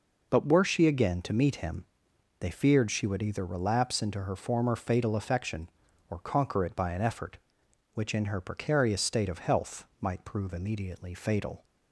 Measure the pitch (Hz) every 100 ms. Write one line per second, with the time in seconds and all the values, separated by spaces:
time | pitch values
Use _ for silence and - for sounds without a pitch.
0 | _ _ _ 123 143 165 190 - 160 139
1 | 101 90 - 107 143 - 82 82 - _
2 | _ _ _ _ 90 - 139 143 110 -
3 | 107 98 107 101 90 90 95 113 123 -
4 | 107 101 95 92 - 120 120 117 - 120
5 | 110 107 - 127 - 82 87 _ _ _
6 | _ 85 - 143 135 101 85 - 90 87
7 | 113 - - - _ _ _ _ _ -
8 | 107 110 101 98 - - - 147 120 101
9 | - 117 98 87 - 113 - - - _
10 | 98 90 - 104 98 90 98 107 92 85
11 | - 90 - 104 - - _ _ _